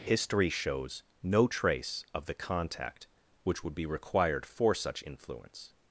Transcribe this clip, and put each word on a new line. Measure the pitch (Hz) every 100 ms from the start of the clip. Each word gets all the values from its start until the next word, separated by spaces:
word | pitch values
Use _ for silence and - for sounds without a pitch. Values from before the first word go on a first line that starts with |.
History | - 110 - 104 87
shows | - - 67 65 - _ _
no | 90 104
trace | 123 - 92 67 - - -
of | 78
the | 73
contact | 73 - 87 82 - 62 - - _ _ _
which | 92 85
would | 82
be | 76
required | 80 76 - 98 85 71
for | - - 113
such | 98 67 -
influence. | 73 69 - 62 50 - - _ _